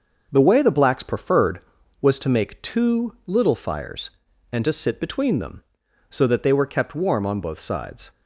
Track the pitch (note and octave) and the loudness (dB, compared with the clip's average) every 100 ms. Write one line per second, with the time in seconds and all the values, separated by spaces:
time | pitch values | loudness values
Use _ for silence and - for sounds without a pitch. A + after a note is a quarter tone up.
0 | _ _ _ C3+ C#3 B3 C#4 D3 C3+ C3 | _ _ _ 4 6 6 4 4 2 2
1 | - G#2+ - F3+ F#2 F#2 _ _ _ _ | -6 -8 0 2 2 -2 _ _ _ _
2 | C#3 C3+ C#3 B2 G2+ - - A#3 A#3+ A#3 | 0 2 0 0 0 -6 -6 0 0 0
3 | A#3 - - G#3 G3+ A#2+ - D2+ B1+ - | -4 -10 -4 0 2 0 -4 -6 -6 -12
4 | - _ _ _ _ A#2+ A#2 D3+ - - | -14 _ _ _ _ -2 -2 0 -2 -4
5 | E3 - C4+ C#3+ D2 - _ _ _ _ | -6 -2 -2 -2 -4 -12 _ _ _ _
6 | _ - C3 A#2+ C#3 C#3 C#3 - B2 C#3+ | _ 0 2 2 2 2 0 -2 -4 -4
7 | F#3 A#2+ G2 G2+ E2+ D#2 - F2 G1+ - | -2 -2 -2 -4 -6 -8 -6 -6 -6 -16
8 | - _ | -20 _